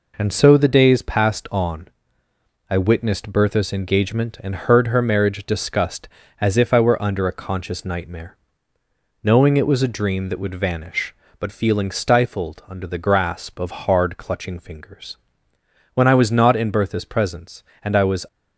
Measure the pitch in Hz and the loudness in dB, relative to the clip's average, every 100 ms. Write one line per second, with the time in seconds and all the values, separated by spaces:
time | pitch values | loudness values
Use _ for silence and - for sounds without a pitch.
0 | _ - 104 - 143 143 139 135 131 127 | _ -4 -4 6 8 8 6 6 6 4
1 | - - 110 - - 101 87 80 87 _ | 0 0 0 -2 -6 -4 -4 -6 -14 _
2 | _ _ _ _ _ _ _ 95 95 113 | _ _ _ _ _ _ _ -2 2 0
3 | 113 98 - 104 104 110 98 98 90 98 | 0 -4 -4 0 0 0 -4 -6 -2 0
4 | 98 113 117 - 98 95 - 120 117 123 | 0 -4 -8 -8 -10 -8 2 4 4 0
5 | 120 104 104 101 - 107 - 107 87 - | 0 2 0 -2 -6 -6 -4 -4 -4 -6
6 | - _ _ _ 104 101 120 120 117 117 | -20 _ _ _ 0 2 2 4 4 2
7 | 101 98 92 - - 95 - 90 92 87 | -2 -2 -4 -6 -8 -8 -6 -10 -6 -8
8 | 85 85 85 _ _ _ _ _ _ _ | -8 -14 -16 _ _ _ _ _ _ _
9 | _ _ 104 117 143 143 143 135 127 104 | _ _ 2 4 6 4 2 0 0 -2
10 | 101 95 95 92 95 92 95 85 82 - | -4 -2 -4 -6 -6 -4 -4 -4 -8 -8
11 | - _ _ _ 101 - 113 104 98 - | -8 _ _ _ -10 -2 0 0 -2 -6
12 | - 120 123 104 82 - - 92 90 87 | 2 2 2 -4 -8 -10 -16 -12 -10 -4
13 | 101 98 87 - - - 90 - - 92 | 0 0 0 -6 -14 -10 -10 -6 0 0
14 | 90 - - 90 - 87 - 78 - - | 0 -6 -10 -8 -8 -12 -14 -18 -18 -20
15 | - - _ _ _ _ _ _ _ - | -20 -20 _ _ _ _ _ _ _ 0
16 | 127 131 113 117 117 120 110 104 98 87 | 4 4 4 4 4 2 0 -2 -2 -6
17 | - 117 98 82 82 - _ _ 107 104 | -4 -2 -2 -6 -18 -20 _ _ -2 2
18 | 98 95 - _ _ | 2 -2 -6 _ _